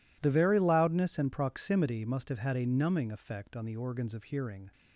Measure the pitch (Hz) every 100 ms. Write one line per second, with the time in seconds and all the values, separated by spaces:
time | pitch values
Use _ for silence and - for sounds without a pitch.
0 | _ _ 147 143 180 208 180 160 165 170
1 | 180 - 139 - 135 - - 196 147 113
2 | 110 127 - 120 127 127 123 127 156 185
3 | 117 107 - 104 101 120 113 110 127 123
4 | 117 110 - 143 123 98 98 _ _